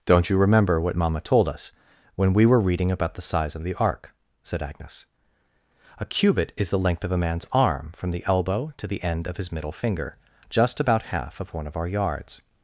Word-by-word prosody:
"Don't 90 +1 +5
you 95 - +3
remember 100 -4 +5
what 90 +1 -2
mamma 80 -2 0
told - - +4
us - - -4 0.4
when 95 0 +3
we 110 +2 +7
were 125 +1 +7
reading 90 -2 +1
about 90 -2 -2
the 90 - -10
size 80 -3 -1
of 80 - -8
the 90 +1 -3
Ark?" - - -2 0.3
said - - -5
Agnes. - - -10 0.9
"A - - -6
cubit 200 -1 +2
is 100 -5 -1
the 95 - +1
length 90 -3 0
of 90 - -3
a 90 - +1
man's 85 0 -2
arm 80 - +2
from 90 -2 -5
the 85 - -5
elbow 95 - 0
to - - -6
the 100 -1 -6
end 85 0 -3
of 90 - -7
his 90 -2 -4
middle 75 -2 -6
finger, 95 -6 -4 0.3
just 120 +4 +2
about 115 -6 +3
half - - -6
of - - -9
one 80 -2 -6
of 75 - -12
our 85 +1 -3
yards." 100 -1 -3
90 Hz, 220 wpm, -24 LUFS, 85-100 Hz, 0.9 s, we